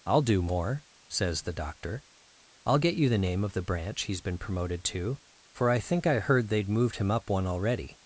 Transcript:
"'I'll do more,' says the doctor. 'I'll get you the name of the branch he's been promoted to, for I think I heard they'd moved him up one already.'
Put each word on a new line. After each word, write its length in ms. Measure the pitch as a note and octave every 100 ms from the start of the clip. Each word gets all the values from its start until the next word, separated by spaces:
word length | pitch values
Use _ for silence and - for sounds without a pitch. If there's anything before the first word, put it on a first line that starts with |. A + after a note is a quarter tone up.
"'I'll 200 | - C3
do 180 | A#2+ G2
more,' 420 | F2 F2 F2 C#3+ - - -
says 340 | - F#2 D#2+
the 100 | -
doctor. 500 | D#2+ D2+ - E2+ B2 - - - - - -
'I'll 140 | - C#3+
get 180 | E3+ F3
you 140 | C#3
the 80 | A2
name 260 | F#2 F#2
of 140 | G#2
the 80 | -
branch 400 | F2 E2+ F2 -
he's 180 | - F#2
been 160 | F#2+ F2+
promoted 480 | - F#2 F2+ F2
to, 340 | - F2+ F#2 C#3+ - - -
for 180 | - A#2+
I 80 | A#2+
think 260 | - F3
I 140 | E3 B2
heard 300 | - B2+ G#2+
they'd 200 | G#2+ G2
moved 280 | A2 A#2+ -
him 140 | G2
up 200 | A2+ -
one 160 | F#2+ F#2
already.' 480 | F2+ G#2 A#2+ C#2 -